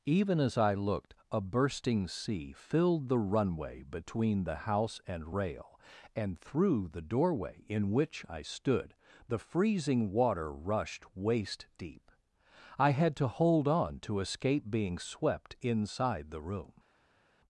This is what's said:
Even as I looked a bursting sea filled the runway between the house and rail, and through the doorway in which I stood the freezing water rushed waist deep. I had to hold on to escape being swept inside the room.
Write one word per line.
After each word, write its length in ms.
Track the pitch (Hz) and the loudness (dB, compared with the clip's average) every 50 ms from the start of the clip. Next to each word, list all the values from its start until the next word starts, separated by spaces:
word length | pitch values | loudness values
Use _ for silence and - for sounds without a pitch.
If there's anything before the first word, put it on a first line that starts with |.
| _ | _
Even 340 | 143 151 190 208 202 180 156 | 4 4 4 4 4 4 4
as 180 | 139 120 - | 2 2 4
I 160 | 120 110 104 101 | 4 4 4 4
looked 400 | 101 101 101 98 78 - _ - _ _ _ | 2 0 0 0 -2 -4 _ -20 _ _ _
a 80 | - 113 | -2 -2
bursting 680 | 98 92 85 120 139 139 - - - 131 117 104 95 | -2 0 2 2 2 2 0 -2 -2 0 2 2 0
sea 460 | 82 - - - - 110 85 71 69 69 | -2 -4 -8 -6 -4 -4 -4 -6 -8 -12
filled 540 | - - - - 156 175 180 170 160 135 | -16 -6 0 2 4 4 4 4 2 0
the 120 | 123 131 120 | 0 0 2
runway 640 | 107 95 98 110 104 95 85 78 73 64 60 64 65 | 2 2 2 2 2 2 0 -2 -6 -8 -8 -12 -12
between 640 | 69 71 82 - - - 117 113 110 104 98 90 | -8 -10 -8 -8 -4 -2 0 2 2 2 2 0
the 200 | 80 78 78 - | -2 -4 -6 -4
house 340 | 107 104 104 113 110 - - _ | -2 0 0 0 -2 -4 -10 _
and 300 | - 90 82 78 80 82 | -8 -8 -8 -6 -4 -2
rail, 460 | 98 98 87 67 60 - - - _ - - - - - - _ | -2 -2 -2 -4 -8 -12 -18 -20 _ -20 -20 -20 -20 -20 -8 _
and 240 | 117 107 98 87 - | -4 -4 -4 -4 -8
through 520 | - - - 127 196 202 147 107 92 82 | -12 -4 0 2 2 4 2 2 0 -4
the 120 | 76 87 | -8 -10
doorway 640 | 78 78 110 127 160 180 170 113 85 64 - - - | -6 -2 0 2 2 2 2 0 -4 -6 -8 -14 -8
in 240 | - 104 107 104 98 | -2 0 0 2 2
which 340 | 104 131 156 - - - - - | 2 2 0 0 -4 -16 -14 -12
I 140 | 85 78 | -12 -12
stood 520 | 76 - - - _ 139 127 98 - - - _ _ - - - - - | -10 -12 -14 -4 _ 2 2 2 0 -6 -16 _ _ -20 -20 -20 -6 -4
the 120 | 120 107 | -4 -4
freezing 720 | - _ - 165 202 220 214 185 139 147 131 120 113 98 | -4 _ 0 2 2 2 2 0 0 2 2 2 2 2
water 400 | 90 113 127 120 101 85 80 76 | 2 2 2 2 2 -2 -4 -6
rushed 520 | 71 69 76 92 107 107 87 - - - - - _ | -8 -6 -2 -2 0 0 -2 -4 -10 -16 -18 -16 _
waist 520 | 92 95 110 120 117 101 - - - - _ _ | -2 0 0 2 0 0 -4 -8 -12 -14 _ _
deep. 340 | - - 80 65 - _ _ _ _ _ _ _ _ _ _ - - - - - | -14 -12 -12 -12 -16 _ _ _ _ _ _ _ _ _ _ -20 -20 -20 -16 -2
I 120 | - 131 147 | 2 2 4
had 260 | 139 127 165 165 147 | 4 4 2 2 2
to 120 | - 147 | 0 -2
hold 420 | 117 - - 165 170 165 160 135 139 | -2 0 2 4 4 4 4 4 2
on 300 | 156 175 120 78 71 67 | 2 2 0 -2 -6 -8
to 200 | - - 107 98 | -6 -2 -2 -2
escape 500 | 95 - - - - 131 143 147 - 104 | -2 -2 -6 -2 0 0 0 0 0 -2
being 280 | 110 113 104 92 87 | -2 0 0 0 -2
swept 580 | 85 - - - - 156 147 101 82 _ - - _ | -6 -8 -12 -8 -2 0 0 0 -2 _ -18 -16 _
inside 680 | - 123 117 110 104 98 - - 127 127 110 90 - 78 | -2 0 0 0 0 -2 -2 -2 -2 -2 -2 -4 -6 -10
the 120 | 78 78 | -10 -8
room. 320 | 76 85 104 95 73 - _ - _ _ _ _ _ _ _ _ _ _ _ _ _ _ _ | -6 -6 -6 -6 -8 -12 _ -20 _ _ _ _ _ _ _ _ _ _ _ _ _ _ _